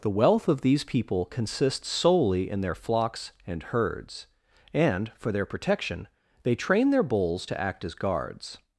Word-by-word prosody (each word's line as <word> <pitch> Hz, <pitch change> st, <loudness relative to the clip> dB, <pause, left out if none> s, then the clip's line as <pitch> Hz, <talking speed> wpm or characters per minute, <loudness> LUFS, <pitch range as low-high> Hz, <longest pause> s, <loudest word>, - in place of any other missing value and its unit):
"The 110 Hz, -, -1 dB
wealth 200 Hz, -, +4 dB
of 155 Hz, -6 st, +3 dB
these 140 Hz, +2 st, +4 dB
people 100 Hz, -8 st, -1 dB
consists 125 Hz, +5 st, -2 dB
solely 95 Hz, -, +3 dB
in 100 Hz, -2 st, -3 dB
their 90 Hz, -3 st, -2 dB
flocks 115 Hz, +6 st, -2 dB
and 85 Hz, -2 st, -7 dB
herds, -, -, -3 dB, 0.5 s
and, 105 Hz, +5 st, +2 dB
for 115 Hz, -, -4 dB
their 100 Hz, -1 st, -1 dB
protection, -, -, -3 dB, 0.3 s
they 120 Hz, -, +1 dB
train 215 Hz, -, +3 dB
their 270 Hz, -3 st, +5 dB
bulls 90 Hz, -, -1 dB
to -, -, -5 dB
act -, -, -4 dB
as -, -, -6 dB
guards. -, -, -5 dB
115 Hz, 165 wpm, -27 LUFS, 95-145 Hz, 0.5 s, their